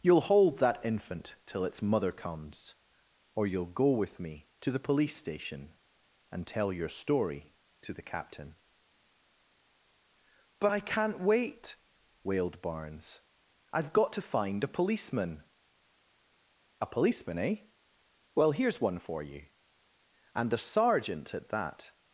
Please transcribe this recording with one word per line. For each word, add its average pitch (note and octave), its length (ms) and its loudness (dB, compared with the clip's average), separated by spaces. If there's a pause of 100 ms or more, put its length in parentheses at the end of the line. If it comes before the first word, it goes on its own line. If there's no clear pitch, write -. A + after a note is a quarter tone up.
"You'll F3+ 180 8
hold G3 360 6
that B2 260 2
infant G#2 520 -4 (100)
till - 180 -2
its - 180 -2
mother G2+ 300 4
comes D#2 640 -8 (600)
or G#2+ 100 2
you'll F2+ 260 -2
go C3 200 4
with G#2+ 280 0
me D#2 300 -10 (100)
to - 120 -2
the B2+ 80 -2
police C#3+ 360 2
station D2+ 600 -8 (560)
and F2+ 160 -6
tell G2+ 260 -2
your E2+ 160 -4
story F2+ 640 -2 (300)
to - 100 -8
the - 80 -12
captain." - 560 -10 (2000)
"But G#3 120 4
I G3+ 100 2
can't G#3 420 -2
wait," G#3+ 540 0 (480)
wailed F2+ 380 0
Barnes. D#2 640 -6 (500)
"I've D#3 200 -2
got A3 220 4
to G3+ 80 -2
find G2+ 420 -2
a C#3 100 -4
policeman." A2+ 720 -2 (1300)
"A A2 60 0
policeman, A#2 540 0
eh? C#3 160 0 (800)
Well, D#3 160 6
here's A#3 280 0
one F#2 200 0
for D#2+ 260 -6
you, D2 240 -12 (880)
and A#2 180 0
a A#2 40 2
sergeant D3 760 0
at - 180 -8
that." G2 420 -6 (220)